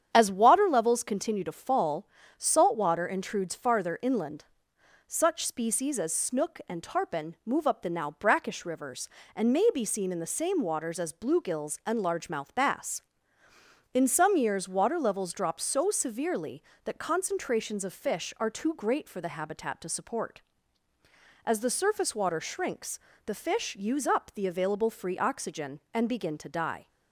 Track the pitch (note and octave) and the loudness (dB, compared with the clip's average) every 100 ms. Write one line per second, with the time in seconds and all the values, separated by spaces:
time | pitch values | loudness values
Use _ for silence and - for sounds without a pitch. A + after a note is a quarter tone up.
0 | _ A3+ G#3 F#3+ A#3 F4+ G#4 B3+ A3+ A#3+ | _ 4 4 8 8 10 8 4 4 2
1 | - G3+ - G#3 D#3+ - - C4 E3 D3 | 0 -4 -2 -4 -4 -8 -2 0 2 -2
2 | - _ - _ - D#4 F#4+ A3 F#3+ E3 | -8 _ -20 _ 2 6 6 4 2 2
3 | F3 F#3+ F#3 G#3 F3+ - B3 A3+ F3 E3 | 0 -4 -2 -4 -4 -2 2 2 0 -2
4 | B3 B3 D3+ D3 - _ _ _ _ _ | 0 0 -2 -10 -18 _ _ _ _ _
5 | _ - G#3+ G#3+ - - A3+ G#3+ C4+ B3+ | _ 2 2 2 -6 -2 -2 -2 -2 -2
6 | D#3+ - - B3 - - - F3 - F4 | -2 -2 -2 0 -2 -4 -10 -8 -4 -4
7 | F#4+ E3 D#3 - - D4 C#4+ A3 F#3 E3+ | -2 -4 -6 -10 -2 0 2 0 -4 -4
8 | D3+ - G#3 D#4 A#3 - F3 D#3 C#3+ B2+ | -4 0 4 4 0 -8 -8 -8 -10 -10
9 | - - - - A#3 C#4 A4+ E4 G3+ - | -14 -16 -16 0 2 4 4 2 -4 -2
10 | F#3 F3 E3 - E4 F#4+ F#3 D#3 D#3+ E3+ | -2 -4 -4 -4 0 0 0 -2 -4 -4
11 | E3 - A#3 F4 - D#3 D3 - - A#3 | -6 -4 0 0 0 -4 -4 -6 -4 0
12 | F3+ E3+ - D3+ C#3+ - C4+ - - - | 0 -2 -4 -6 -4 0 0 0 -6 -10
13 | _ _ _ _ _ - - _ _ B3+ | _ _ _ _ _ -20 -20 _ _ 2
14 | C4 - F#4 F#4 A3+ G3 F#3 F#3 G#3+ E4+ | 4 6 6 6 2 0 -2 2 2 2
15 | A#3 F#3+ F3+ - F3 - - C4+ F#4 G#4 | 0 0 -4 -2 -4 -2 -2 0 0 0
16 | C#4 G#3+ E4 C4 D3+ C3 _ _ - - | -4 -4 -2 -2 -4 -10 _ _ -10 -8
17 | - E4+ - G4 - A3+ - G#3 F#3 - | -2 -2 0 -4 0 -2 0 -6 -6 -6
18 | D4 F#3 - - A3 - D#4+ D#4+ G#3 C#4 | -2 -2 -4 -4 -4 -2 -4 -2 -2 -2
19 | - F#3+ E3 D3 D#3 D#3+ D3+ - D#3+ - | -2 -8 -8 -6 -8 -6 -8 -8 -6 -8
20 | - A3+ - - _ _ _ _ _ _ | -6 -6 -6 -10 _ _ _ _ _ _
21 | _ _ - _ - A3 B3 - G4 G#4+ | _ _ -20 _ -2 0 0 2 0 2
22 | F#4 A3 F#3+ D#3+ - - F4 - - - | -2 0 0 0 -4 -4 -4 -4 -10 -12
23 | _ _ - G3+ D#4+ G#4+ - G3 G3+ C#4+ | _ _ -8 -6 -2 -2 -2 -6 -2 -2
24 | C4+ A4 - - F#3+ F3 F#3+ G3+ A3+ - | 0 0 -2 -4 -4 0 0 2 0 -2
25 | F#3 F#3 G#3+ C4+ - D#3+ C#3+ D3 _ A#3 | -6 -2 -2 -2 -8 -6 -8 -8 _ -2
26 | A#3 A#3 E3+ D3+ D3+ E3 D#3 F2 - _ | 0 -2 -4 -6 -6 -4 -4 -6 -12 _
27 | _ | _